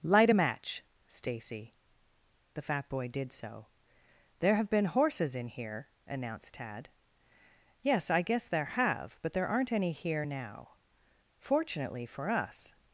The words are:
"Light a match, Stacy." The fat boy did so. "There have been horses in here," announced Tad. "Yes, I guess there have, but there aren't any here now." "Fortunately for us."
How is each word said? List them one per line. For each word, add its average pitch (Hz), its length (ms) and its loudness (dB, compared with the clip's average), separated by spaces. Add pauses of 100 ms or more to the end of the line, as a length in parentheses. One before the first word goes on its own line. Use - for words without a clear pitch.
"Light 208 260 8
a 233 40 8
match, 165 520 2 (240)
Stacy." 113 640 -6 (800)
The 151 80 -6
fat 143 260 -4
boy 131 200 -4
did 127 260 -6
so. 107 340 -10 (720)
"There 202 160 4
have 208 140 0
been 208 160 4
horses 180 500 2
in 120 120 -4
here," 113 400 -8 (200)
announced 123 460 -6
Tad. 113 360 -10 (920)
"Yes, 254 280 2
I 170 120 4
guess - 260 0
there 151 180 0
have, 214 560 -2
but 165 120 -4
there 185 140 0
aren't 247 260 0
any 190 180 2
here 156 340 -2
now." 135 500 -8 (640)
"Fortunately 156 680 -2
for 139 240 -6
us." - 460 -4 (180)